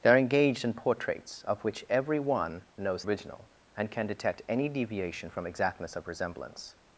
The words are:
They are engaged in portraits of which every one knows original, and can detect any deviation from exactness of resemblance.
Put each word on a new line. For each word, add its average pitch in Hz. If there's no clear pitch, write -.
They 123
are 123
engaged 135
in 117
portraits -
of -
which 107
every 143
one 92
knows 95
original, -
and 107
can 113
detect 104
any 131
deviation 101
from 87
exactness 90
of 82
resemblance. 85